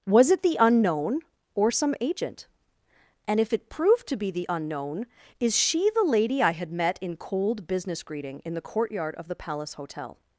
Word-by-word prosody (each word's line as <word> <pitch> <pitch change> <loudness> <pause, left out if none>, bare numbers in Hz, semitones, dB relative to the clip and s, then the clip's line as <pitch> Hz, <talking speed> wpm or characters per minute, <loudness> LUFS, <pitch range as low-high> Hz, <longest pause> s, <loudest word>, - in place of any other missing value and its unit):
Was 235 - +8
it 375 - +4
the 360 -3 +2
Unknown 230 - +4 0.3
or 210 +1 +3
some 285 +4 +1
agent? 340 +11 -4 0.8
And 210 +1 +2
if 225 +1 +1
it 225 - -2
proved 445 +10 +3
to 275 - -2
be 205 -4 -4
the 175 -1 -4
Unknown, 155 +2 -4 0.3
is 235 -3 +2
she 355 +6 +4
the 440 -6 +3
lady 230 +3 +2
I - - +5
had 170 0 -8
met 170 +1 0
in 175 -3 -6
cold 200 +1 -3
business 180 -2 -3
greeting 140 -2 -10
in 165 - -6
the 165 - -5
courtyard 210 -8 -3
of 165 - -12
the 180 - -6
Palace 150 -2 -7
Hotel? 145 -1 -11
200 Hz, 190 wpm, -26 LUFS, 165-240 Hz, 0.8 s, Was